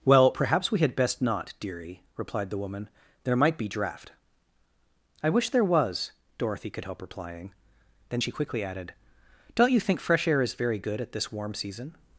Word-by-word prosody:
"Well, 130 -1 +9
perhaps 185 0 +1
we 210 - +2
had 150 -6 +3
best 125 -1 +1
not, 110 -8 -1
dearie," 90 -2 -9
replied 100 -2 -4
the 105 - -4
woman. 100 +1 -7 0.3
"There 125 -1 +2
might 150 +5 +4
be 110 - -3
draught." - - -5 1.1
"I 155 - +2
wish 235 +6 +3
there 245 -2 +4
was," 160 - +2 0.3
Dorothy - - -3
could - - -9
help - - -9
replying. 85 +2 -11 0.6
Then 120 0 -2
she 120 - 0
quickly 125 -8 -3
added: 95 -2 -8 0.6
"Don't 240 +2 +7
you 240 - +6
think 190 -2 0
fresh 170 0 +3
air 145 -4 +5
is 125 - 0
very 120 -3 -1
good 105 +2 -4
at - - -7
this 110 - -3
warm 105 0 -6
season?" 115 - -7
120 Hz, 185 wpm, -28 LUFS, 100-155 Hz, 1.1 s, Well